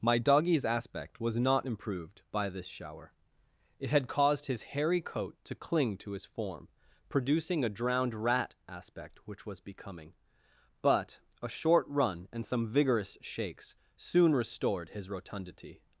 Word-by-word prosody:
My 120 +1 +5
doggie's 145 +5 +5
aspect 115 0 -3
was 115 0 0
not 130 +2 +3
improved 100 -6 -6
by 105 -1 0
this 95 -1 -9
shower. 90 - -11 0.7
It - - -5
had 145 -4 +4
caused 145 +2 +3
his 125 -5 -2
hairy 155 +5 +1
coat 170 - -6
to - - -7
cling 135 - 0
to 100 - -8
his 100 - -7
form, - - -7 0.4
producing 150 +4 +1
a 115 - +2
drowned 125 +3 0
rat 120 +4 +1
aspect - - -14
which 105 -1 -12
was 100 -4 -8
becoming; 90 -5 -13 0.7
but - - +2 0.2
a - - -2
short 170 +1 +4
run 110 -12 0
and 115 -1 -5
some 115 +1 -1
vigorous 120 -4 +2
shakes - - -6 0.2
soon 175 -3 +5
restored 110 - -1
his 100 -3 -9
rotundity. 95 -1 -10
120 Hz, 150 wpm, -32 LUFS, 100-140 Hz, 0.7 s, My